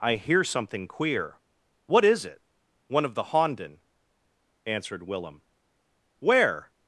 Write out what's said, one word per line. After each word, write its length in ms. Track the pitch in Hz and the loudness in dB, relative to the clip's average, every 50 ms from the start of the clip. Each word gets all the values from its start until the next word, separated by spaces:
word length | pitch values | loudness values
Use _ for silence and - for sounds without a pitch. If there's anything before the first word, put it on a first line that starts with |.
"I 140 | - 120 117 | 0 0 -2
hear 280 | 107 104 131 165 190 170 | -2 0 0 2 2 2
something 440 | - - 127 110 - - 101 92 | 0 -2 -4 -4 -4 -8 -10 -10
queer. 480 | 87 - - 156 160 135 101 82 73 - _ _ _ _ _ _ _ _ _ _ | -10 -6 -4 -4 -2 -2 -2 -4 -6 -12 _ _ _ _ _ _ _ _ _ _
What 180 | - 165 226 202 | 2 4 6 6
is 200 | 208 233 202 - | 6 4 2 -2
it?" 160 | 82 73 _ _ _ _ _ _ _ _ _ _ | -12 -16 _ _ _ _ _ _ _ _ _ _
"One 180 | _ 127 147 151 | _ 0 0 0
of 100 | 135 104 | 0 -4
the 100 | 117 104 | -6 -6
honden," 540 | - - 156 160 156 131 98 90 73 73 _ _ _ _ _ _ _ _ _ _ _ _ _ _ _ _ _ _ | 0 2 2 2 2 -2 -8 -10 -14 -14 _ _ _ _ _ _ _ _ _ _ _ _ _ _ _ _ _ _
answered 380 | 113 110 104 - - 101 87 | -6 -6 -6 -6 -8 -12 -12
Willem. 400 | 87 92 98 92 87 80 73 73 _ _ _ _ _ _ _ _ _ _ _ _ _ _ _ _ | -8 -8 -8 -8 -8 -10 -16 -20 _ _ _ _ _ _ _ _ _ _ _ _ _ _ _ _
"Where?" 500 | - 190 247 262 226 113 82 76 - _ _ _ _ | 2 4 4 6 4 2 0 -4 -10 _ _ _ _